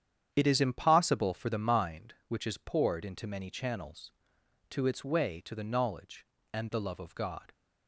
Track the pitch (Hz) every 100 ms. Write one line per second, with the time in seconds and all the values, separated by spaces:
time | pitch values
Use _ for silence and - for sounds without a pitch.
0 | _ _ _ - 143 135 135 - - 160
1 | - 113 98 90 120 107 113 117 87 80
2 | - - _ 117 113 101 - 160 120 85
3 | 98 92 104 98 92 - 131 110 76 -
4 | - _ _ _ _ _ _ - 131 127
5 | 135 160 120 85 - 110 107 123 123 85
6 | - - _ _ _ 110 113 117 98 87
7 | 85 - 101 82 - _ _ _